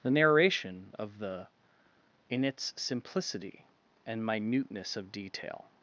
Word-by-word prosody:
The 125 - +2
narration 150 - +6
of 105 -1 -9
the 95 -3 -7 0.8
in 130 +2 +1
its 135 -1 -2
simplicity 145 +9 -4 0.4
and 110 0 -4
minuteness 110 -1 -1
of 95 -1 -9
detail. 100 -2 -9
110 Hz, 115 wpm, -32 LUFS, 100-135 Hz, 0.8 s, narration